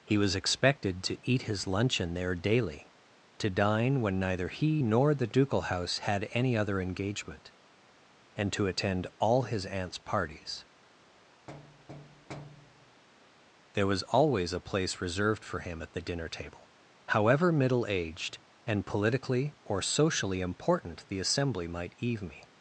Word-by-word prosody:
He 105 - +2
was 100 -1 +3
expected 100 -3 +2
to - - -1
eat 125 -2 +1
his 105 -4 -3
luncheon 95 -3 +1
there 90 +1 -2
daily, 95 - 0 0.5
to 110 - -1
dine 110 +7 +2
when 100 -3 0
neither 95 -2 -1
he 155 - +1
nor 130 +6 +4
the 125 -4 -1
ducal 130 -3 +2
house 90 +1 -1
had 100 -3 -2
any 120 0 +2
other 105 -2 0
engagement, 100 +3 -6 0.8
and 100 -2 -1
to 105 - +1
attend 95 -1 -1
all 120 +5 +4
his 110 -6 -4
aunt's 95 -3 -6
parties. - - -4 3.1
There 100 -2 +2
was 100 -1 +1
always 115 - +3
a 90 - -3
place 95 -3 -2
reserved 105 +4 0
for - - -6
him 80 -3 -9
at 75 - -12
the - - -5
dinner 85 -3 -6
table, - - -12 0.4
however 125 +12 +5
middle 130 -5 +3
aged 85 -5 -3 0.3
and 100 -2 -1
politically 125 +6 0
or - - -3
socially 110 - +2
important 90 - -2
the 95 -1 -5
assembly 115 -4 +1
might 85 +1 -8
eve 120 -3 -3
me. 90 - -12
100 Hz, 145 wpm, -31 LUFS, 90-125 Hz, 3.1 s, however